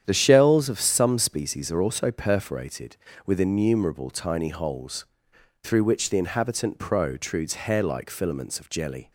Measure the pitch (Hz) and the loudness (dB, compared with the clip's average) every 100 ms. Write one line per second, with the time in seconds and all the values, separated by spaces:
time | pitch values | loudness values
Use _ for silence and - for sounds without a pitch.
0 | - 98 - 135 147 156 135 117 - - | 0 2 8 8 10 6 2 -2 -2 2
1 | 123 123 - 76 71 71 69 82 101 - | 2 2 0 -4 -6 -8 -4 -2 -2 0
2 | 123 - 101 101 - 65 67 - 58 - | -4 -2 0 0 -2 -8 -8 -12 -14 -16
3 | - - - 95 95 101 110 113 90 71 | -20 -12 -2 2 2 4 4 4 0 -4
4 | 65 - 87 82 80 80 78 65 65 - | -10 -8 -4 -2 -4 -4 -6 -6 -10 -14
5 | - _ _ _ _ _ - 113 107 110 | -14 _ _ _ _ _ 0 2 2 0
6 | - 101 87 120 110 - 113 - - 104 | 0 -2 0 -2 -2 -2 -6 -6 -2 0
7 | 78 65 - 87 80 - - 107 92 64 | 0 -4 -6 -4 -4 -6 -2 0 0 -4
8 | - - 90 69 60 - - 82 76 65 | -10 -6 -4 -4 -8 -12 -8 -6 -6 -8
9 | - | -12